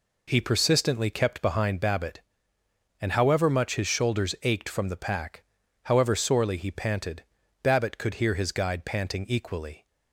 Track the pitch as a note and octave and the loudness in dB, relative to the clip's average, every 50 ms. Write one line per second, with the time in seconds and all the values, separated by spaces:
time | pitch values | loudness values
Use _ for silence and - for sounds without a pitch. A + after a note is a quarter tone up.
0 | _ _ _ _ _ - C3+ B2 - - A#2+ - - - D#3+ C#3+ - D#3 C3+ A2+ | _ _ _ _ _ 0 0 0 2 2 2 2 4 4 2 2 2 0 0 0
1 | A2+ G#2+ - - B2+ B2 - - - G2+ D#2+ A2 G#2+ G2+ G2 F2 - G#2 G2+ F#2 | -2 -2 0 0 0 0 0 0 -2 0 2 2 0 0 0 0 0 0 0 0
2 | F2 D2+ - - _ _ _ _ _ _ _ _ _ _ _ _ _ _ _ _ | -2 -6 -8 -12 _ _ _ _ _ _ _ _ _ _ _ _ _ _ _ _
3 | - G2 F2+ A#2 B2 C3+ D3+ D#3 E3 D#3 C#3 C3 A#2+ - - - G#2 - - - | -4 -2 2 4 4 4 4 4 4 2 2 2 0 0 -2 -4 -2 -2 0 0
4 | B2 A#2 A2+ G#2 G2 F2+ - _ - B2+ A2+ G2+ - - - - G2 F#2+ F2+ - | 0 0 2 0 -2 -2 -4 _ 0 0 0 0 -4 -6 -4 -4 -4 -4 -6 -6
5 | - - G2+ F2 D#2+ F2 - - _ _ _ _ _ _ _ _ _ - A#2+ B2+ | -4 -4 -4 -4 -6 -10 -16 -20 _ _ _ _ _ _ _ _ _ 2 4 4
6 | B2+ A#2+ A#2 - - - C#3 A#2+ A#2 G#2 F#2+ E2+ F2 G2 - - - A2 G#2 G2 | 4 4 2 0 2 2 2 2 2 0 -2 -4 -4 -8 -8 -4 -2 -2 -2 -2
7 | - F2+ D#2 - _ _ _ _ _ _ _ _ - C3 C3 C3 A#2 G#2+ - - | -4 -8 -10 -10 _ _ _ _ _ _ _ _ 2 2 2 2 2 -2 -6 -4
8 | - A2+ G2+ - A#2 A2+ G2 F#2 G2 F2 - - F#2+ F#2 F2+ E2+ - - - G#2 | -6 -6 -2 0 0 0 2 0 -2 -2 -2 -2 -2 -2 -2 -4 -6 -4 -4 -4
9 | G2 F#2 - F#2+ G2 - B2 A#2 - - - - D#2 D2+ E2 - _ _ _ _ | -4 -4 -4 -6 -4 -2 -4 -4 -2 -4 -8 -8 -8 -10 -12 -16 _ _ _ _
10 | _ _ | _ _